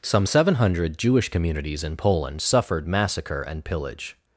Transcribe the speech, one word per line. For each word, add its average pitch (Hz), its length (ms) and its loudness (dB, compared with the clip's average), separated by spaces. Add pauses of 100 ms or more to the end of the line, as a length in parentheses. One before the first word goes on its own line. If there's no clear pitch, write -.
Some 101 220 2
seven 160 300 4
hundred 87 440 2
Jewish 120 300 2
communities 76 560 -2
in 80 140 -6
Poland 78 420 0
suffered 82 480 0
massacre 87 560 -2
and 78 220 -8
pillage. 71 540 -8 (180)